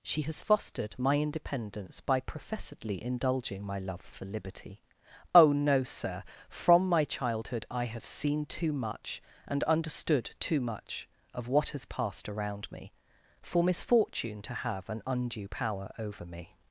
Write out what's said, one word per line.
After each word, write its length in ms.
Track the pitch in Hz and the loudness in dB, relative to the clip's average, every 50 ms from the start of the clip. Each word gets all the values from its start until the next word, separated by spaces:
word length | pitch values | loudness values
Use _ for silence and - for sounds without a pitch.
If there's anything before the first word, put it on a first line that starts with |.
| _ | _
She 200 | - - 156 143 | -2 -2 -2 -2
has 180 | 160 156 - | 0 -2 -2
fostered 540 | - - 214 208 - - - - 107 107 - | 4 4 4 4 4 -2 -2 -2 -4 -4 -4
my 200 | - 127 135 147 | 0 2 2 2
independence 840 | 147 151 151 143 151 _ - 143 123 113 104 - 107 95 87 - - | 2 2 0 -2 -4 _ -4 -4 -4 -4 -4 -6 -8 -8 -6 -6 -6
by 180 | - - 135 131 | 0 0 0 0
professedly 840 | - - - 139 - - 220 208 - - - _ - 110 98 90 - | 0 -4 -10 -10 -8 -8 -6 -4 -4 -6 -6 _ -4 -4 -4 -2 -2
indulging 600 | 123 127 120 - 131 131 131 - - 101 95 101 | -4 -2 0 0 0 0 0 -2 -4 -6 -6 -4
my 160 | 101 98 98 | -4 -4 -4
love 220 | 95 95 90 90 | -4 -4 -6 -6
for 240 | - - - - - | -10 -14 -12 -10 -10
liberty. 540 | 98 101 107 - 98 - - - 98 101 - _ _ _ _ _ - - - - - - | -6 -6 -6 -8 -8 -10 -10 -12 -12 -14 -14 _ _ _ _ _ -20 -20 -20 -18 8 10
Oh, 200 | 175 160 147 143 | 10 10 10 6
no, 300 | 143 143 147 139 135 131 | 2 2 2 2 2 2
sir; 400 | - - - - 95 90 95 - - - - - - | 0 -2 -2 -4 -4 -6 -6 -10 -14 -20 -20 -20 -14
from 400 | - - - - 170 175 190 185 | -12 0 6 8 8 8 8 4
my 160 | 175 160 151 | 2 2 2
childhood 600 | - - - 139 120 117 110 113 - 127 113 - _ | 0 -2 -2 -2 0 0 -2 -4 -4 -4 -6 -6 _
I 160 | - 123 123 | -4 -4 -4
have 200 | 113 113 120 - | -4 -6 -6 -4
seen 400 | - - - - 147 147 151 151 | -4 -2 0 2 2 2 0 -2
too 280 | - - - 170 156 147 | -4 -4 -2 0 0 0
much, 480 | 139 120 107 - - - - - - - - - - - | 0 -2 -4 -4 -6 -10 -10 -10 -10 -12 -20 -20 -20 -8
and 160 | - 139 139 - | -4 -2 0 2
understood 680 | - 160 165 156 160 - - - - 156 127 - - - _ | 2 2 2 2 0 -2 -2 2 2 2 2 2 -2 -4 _
too 200 | - - 170 143 | -2 0 2 2
much, 480 | 123 120 107 - _ - - - - _ _ _ _ _ - | 2 0 -4 -6 _ -10 -10 -10 -10 _ _ _ _ _ -8
of 140 | 127 113 | -8 -4
what 220 | 123 131 147 147 - | 2 2 2 2 2
has 160 | - 139 - | -4 -4 -6
passed 420 | - - - 120 101 - - - | -4 -2 -2 -2 0 0 -2 -4
around 420 | - 101 104 104 104 104 101 98 - | -4 -4 -2 -2 -4 -4 -6 -10 -12
me, 200 | - 107 - - _ _ _ _ _ _ _ _ _ _ | -12 -12 -12 -14 _ _ _ _ _ _ _ _ _ _
for 220 | - - - 175 170 | -16 0 2 2 4
misfortune 760 | 180 180 - - - 240 233 - - - - - 113 107 104 101 | 4 2 2 2 4 4 4 4 2 -2 -6 -6 -4 -6 -6 -8
to 100 | - 123 | -8 -8
have 360 | - - 123 104 95 - - | -4 -2 -2 -4 -4 -4 -6
an 120 | 107 113 - | -8 -6 -4
undue 420 | 131 131 123 123 120 - 113 101 | -2 -2 0 -2 -2 -4 -6 -6
power 440 | 95 - - 127 113 104 95 98 - - | -6 -6 -4 -2 -2 -2 -4 -6 -8 -6
over 280 | - 110 104 101 - 90 | -6 -6 -6 -6 -8 -10
me. 300 | 87 85 85 82 - - _ _ _ | -8 -8 -10 -10 -12 -18 _ _ _